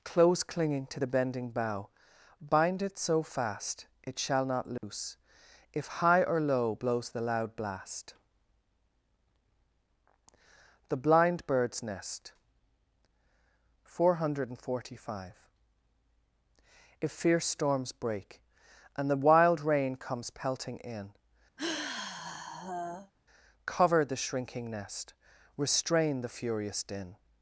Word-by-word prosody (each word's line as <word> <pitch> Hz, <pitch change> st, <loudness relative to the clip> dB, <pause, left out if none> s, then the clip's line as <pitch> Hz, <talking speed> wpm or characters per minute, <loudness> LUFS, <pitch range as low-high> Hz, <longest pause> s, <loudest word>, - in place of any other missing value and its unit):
Close 175 Hz, 0 st, +5 dB
clinging 150 Hz, -6 st, -2 dB
to 150 Hz, -, -9 dB
the 140 Hz, -2 st, -1 dB
bending 130 Hz, -1 st, -1 dB
bough, 110 Hz, -4 st, -3 dB, 0.5 s
Bind 160 Hz, +5 st, +3 dB
it 195 Hz, -1 st, -4 dB
so 160 Hz, -2 st, +2 dB
fast 125 Hz, -9 st, -4 dB, 0.2 s
It 130 Hz, -1 st, -10 dB
shall 130 Hz, 0 st, +1 dB
not 130 Hz, -1 st, -2 dB
loose 120 Hz, -4 st, -7 dB, 0.5 s
if 150 Hz, -1 st, -5 dB
high 175 Hz, +1 st, +5 dB
or 165 Hz, -, +1 dB
low 125 Hz, -7 st, +1 dB
Blows 120 Hz, 0 st, -2 dB
the 120 Hz, -, -5 dB
loud 115 Hz, -1 st, -2 dB
blast. 100 Hz, -4 st, -7 dB, 2.8 s
THE 150 Hz, -, -1 dB
BLIND 165 Hz, +4 st, +5 dB
BIRD'S 125 Hz, -5 st, +1 dB
NEST -, -, -8 dB, 1.5 s
four 175 Hz, +1 st, +3 dB
hundred 140 Hz, -6 st, -2 dB
forty 125 Hz, -2 st, -7 dB
five 95 Hz, -5 st, -10 dB, 1.5 s
If 155 Hz, -3 st, -2 dB
fierce 170 Hz, -1 st, +3 dB
storms 140 Hz, -4 st, 0 dB
break, 110 Hz, -5 st, -7 dB, 0.5 s
and 140 Hz, 0 st, -2 dB
the 140 Hz, -, +3 dB
wild 160 Hz, +4 st, +8 dB
rain 145 Hz, -3 st, +2 dB
Comes 130 Hz, -2 st, -7 dB
pelting 130 Hz, -2 st, -5 dB
in, 105 Hz, -4 st, -11 dB, 2.5 s
Cover 170 Hz, -4 st, +5 dB
the 135 Hz, 0 st, -5 dB
shrinking 125 Hz, -2 st, -4 dB
nest, 105 Hz, -3 st, -8 dB, 0.4 s
restrain 145 Hz, 0 st, +3 dB
The 120 Hz, -, -5 dB
furious 110 Hz, -4 st, -3 dB
din. 100 Hz, -1 st, -10 dB
130 Hz, 105 wpm, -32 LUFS, 120-155 Hz, 2.8 s, wild